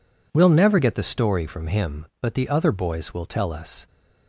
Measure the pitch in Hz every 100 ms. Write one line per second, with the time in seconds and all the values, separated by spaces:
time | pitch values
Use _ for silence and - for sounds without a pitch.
0 | _ _ _ 147 180 160 208 202 135 -
1 | 101 - 110 92 80 - 80 104 85 76
2 | 78 _ 120 - - 151 165 95 87 82
3 | - 90 85 113 92 78 80 - - _
4 | _ _